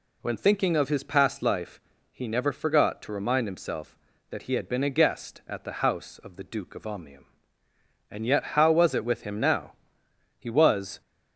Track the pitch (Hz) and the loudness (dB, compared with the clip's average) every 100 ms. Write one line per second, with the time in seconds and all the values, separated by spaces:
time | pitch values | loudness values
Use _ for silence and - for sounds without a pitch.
0 | _ _ 120 117 202 208 185 160 135 147 | _ _ -6 0 2 2 2 0 2 -2
1 | - 147 139 - 120 95 87 - _ _ | 2 2 2 2 0 0 -4 -14 _ _
2 | _ _ 120 117 135 - 156 151 104 - | _ _ -4 -2 -2 -2 2 4 2 0
3 | - 104 104 131 110 90 - 82 78 _ | -8 -4 0 0 0 -6 -6 -6 -8 _
4 | _ _ _ 107 - 123 95 123 143 131 | _ _ _ -10 -2 -4 -2 -2 -2 2
5 | 147 - - - - 101 - - 135 90 | 2 2 -12 -18 -12 -10 -8 -2 0 0
6 | - - 98 90 92 110 87 107 110 101 | -8 -18 -16 -14 -8 -8 -8 -10 -8 -8
7 | 76 69 _ _ _ _ _ _ _ _ | -12 -20 _ _ _ _ _ _ _ _
8 | _ 107 113 139 - 147 160 160 170 123 | _ -6 0 0 2 2 4 6 4 2
9 | 110 117 104 104 143 113 71 - _ _ | -2 -2 -4 -2 0 0 -4 -20 _ _
10 | _ _ _ _ 120 120 156 104 98 - | _ _ _ _ -2 4 4 4 -4 -12
11 | _ _ _ | _ _ _